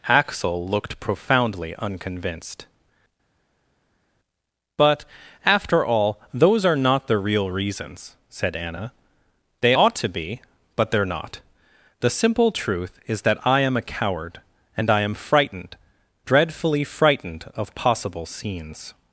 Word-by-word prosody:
Axel 85 +1 +2
looked 105 +1 -4
profoundly 105 -11 0
unconvinced. 90 -4 -8 2.1
"But 150 0 +4 0.4
after 195 -4 +4
all 105 -2 +1
those 190 - +4
are 175 -4 +4
not 135 0 +2
the 110 - +3
real 100 -1 0
reasons," 100 +2 -6 0.2
said - - -3
Anna; 85 +8 -8 0.7
"they 120 +1 +6
ought 220 - +6
to 120 - -2
be, 90 +7 -7 0.3
but - - 0
they're 105 -3 +2
not. 90 -2 -8 0.6
The 120 - +3
simple 225 - +3
truth 90 - -4
is 110 -3 -4
that 110 -1 +2
I 135 +2 +5
am 130 -2 +1
a - - 0
coward, 90 -8 -5 0.3
and 110 0 -2
I 105 -2 +5
am 105 0 -1
frightened 105 -8 0 0.5
dreadfully 150 +2 +2
frightened 120 - +1
of - - -7
possible 85 -1 -1
scenes." 85 -3 -10
110 Hz, 125 wpm, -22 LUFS, 90-135 Hz, 2.1 s, they